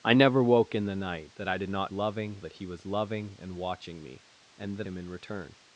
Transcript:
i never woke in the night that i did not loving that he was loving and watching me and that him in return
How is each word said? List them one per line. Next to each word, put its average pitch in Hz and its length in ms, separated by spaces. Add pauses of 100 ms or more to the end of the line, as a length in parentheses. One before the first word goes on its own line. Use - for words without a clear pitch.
i 113 100
never 131 300
woke 120 300
in 104 120
the 101 100
night 87 400
that 98 120
i 92 100
did 95 120
not 98 240
loving 104 500
that 82 140
he 98 120
was 90 200
loving 104 520
and 92 180
watching 87 460
me 67 220 (320)
and 101 220
that 104 100
him 95 140
in 87 140
return 90 460 (200)